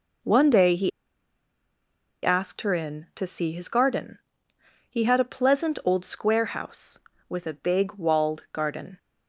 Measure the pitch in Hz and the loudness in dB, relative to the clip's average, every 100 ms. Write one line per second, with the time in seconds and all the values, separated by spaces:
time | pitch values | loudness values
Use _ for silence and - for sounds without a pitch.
0 | _ _ - 220 302 220 180 175 190 _ | _ _ 2 4 6 6 4 2 -2 _
1 | _ _ _ _ _ _ _ _ _ _ | _ _ _ _ _ _ _ _ _ _
2 | _ _ - 180 190 - 214 175 156 151 | _ _ 0 0 -2 -6 -2 -2 -4 -8
3 | 165 - 180 - 165 170 - 240 262 208 | -12 -8 -6 -2 -4 -4 -2 0 0 0
4 | - - _ _ _ _ _ _ _ 233 | -8 -20 _ _ _ _ _ _ _ -2
5 | 226 254 254 - 254 277 320 294 - 185 | 2 2 0 0 2 2 0 -2 0 0
6 | - - 214 220 226 - - - - - | -2 -2 0 0 0 -6 -8 -10 -10 -12
7 | _ _ _ 175 165 147 180 185 190 196 | _ _ _ -8 -6 -4 0 0 0 -2
8 | 165 156 156 156 _ - 151 143 147 190 | 0 2 0 -4 _ -4 -4 -6 -14 -18
9 | _ _ | _ _